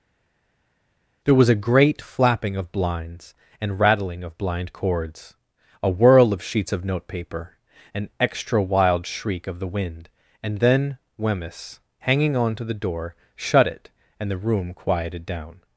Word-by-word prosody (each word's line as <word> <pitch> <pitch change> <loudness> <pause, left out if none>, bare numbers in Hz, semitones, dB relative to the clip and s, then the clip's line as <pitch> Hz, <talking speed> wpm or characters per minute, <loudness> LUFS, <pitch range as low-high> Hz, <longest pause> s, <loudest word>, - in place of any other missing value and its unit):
There 140 - +6
was 130 -2 +7
a 115 -1 +2
great 140 +4 +6
flapping 115 -6 +1
of 90 -3 -7
blinds 85 -3 -5 0.3
and 100 -3 -4
rattling 100 -4 +2
of 85 -1 -12
blind 90 -2 -5
cords, 85 -4 -5 0.4
a 95 - +1
whirl 120 +4 +8
of 95 - -5
sheets 110 -4 -3
of 95 -2 -3
notepaper, 85 -2 -7 0.4
an 105 0 -5
extra 110 - 0
wild 95 -2 +2
shriek 95 -5 -5
of 90 -1 -8
the 95 -2 -6
wind, 90 -4 -6 0.3
and 105 -2 -5
then 130 +2 +3 0.2
Wemyss, 105 -7 -5 0.2
hanging 145 +2 +2
on 115 -3 0
to 120 - -7
the 115 0 -4
door, 85 -5 -6 0.2
shut - - +4
it - - -13 0.3
and 105 -2 -5
the 95 -1 -5
room 100 -6 -1
quieted 85 -2 -4
down. 85 -1 -9
95 Hz, 150 wpm, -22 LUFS, 85-110 Hz, 0.4 s, whirl